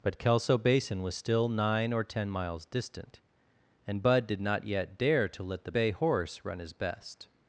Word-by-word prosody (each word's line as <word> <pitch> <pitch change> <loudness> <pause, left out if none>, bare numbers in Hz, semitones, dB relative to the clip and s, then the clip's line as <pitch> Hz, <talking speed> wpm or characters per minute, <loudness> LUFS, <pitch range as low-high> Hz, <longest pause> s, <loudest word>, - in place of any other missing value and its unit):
But 100 -2 -2
Kelso 115 +2 +4
Basin 125 -4 +2
was 90 0 -4
still 115 +4 +1
nine 110 +1 +1
or 115 -1 +1
ten 105 -1 -4
miles 85 -4 -5
distant, 125 +2 -7 0.7
and 100 -1 -4
Bud 125 0 +5
did 105 -2 -3
not 100 +1 -1
yet 95 -2 -3
dare 150 +7 +4
to 100 - -11
let 95 0 -7
the - - -9
bay 115 -2 +2
horse 95 - -1
run - - -7
his 80 -2 -11
best. - - -8
105 Hz, 190 wpm, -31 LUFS, 95-115 Hz, 0.7 s, Bud